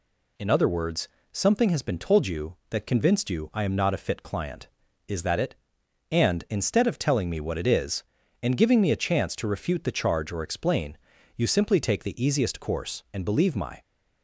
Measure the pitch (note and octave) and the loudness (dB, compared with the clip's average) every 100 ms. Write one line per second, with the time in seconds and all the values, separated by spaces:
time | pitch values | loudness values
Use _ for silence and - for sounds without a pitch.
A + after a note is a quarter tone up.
0 | _ _ _ _ G2+ D3 C#3 E2+ E2 E2 | _ _ _ _ 0 2 2 0 -2 -4
1 | - _ _ - G3+ G#3 A3+ D#3+ - F#2 | -10 _ _ 0 2 4 2 2 -2 -6
2 | - G3+ G2+ D#2+ D#2 - _ G#2+ - B2 | 2 2 4 -4 -6 -10 _ -6 0 2
3 | C#3+ G3+ - E2+ D#2 G#2+ G2+ G2 G2 F#2+ | 4 2 0 -4 -4 -4 -2 2 0 0
4 | - - - F#2 D2 - - _ _ _ | -4 -6 -4 -6 -6 -10 -18 _ _ _
5 | - F#2 F2+ F2 B2+ - _ _ _ _ | -8 -4 0 0 -2 -8 _ _ _ _
6 | _ E3 A#2+ F2 - G#2 - A3+ B3 D3+ | _ 2 2 0 -4 -4 0 2 2 0
7 | - B2 F2 E2 D2+ D#2+ G#2 G2 C#2 - | 0 0 0 -4 -4 -2 2 2 0 -8
8 | _ _ _ _ B2 B2 A3+ B3 F#3 A2 | _ _ _ _ -2 2 4 6 4 0
9 | - C#3+ F2 - G#2+ G2+ - F3 - - | 0 0 0 -4 -4 -4 -2 -2 -2 -2
10 | G#2+ E2 D#2+ E2+ D#2 - E3 D3 D2+ D2+ | 0 0 -2 -6 -6 -4 -2 -2 -4 -12
11 | _ _ _ - A#2 - G#3 F#3 - G2+ | _ _ _ -4 0 2 2 2 2 -2
12 | G2+ - C3 C#3+ A2 - - D#2+ - - | -2 -2 0 2 0 -2 -4 -4 -4 -12
13 | _ G2+ F2+ A2 F#3+ A#2+ C2+ - _ _ | _ -6 0 2 2 0 -6 -10 _ _
14 | _ _ | _ _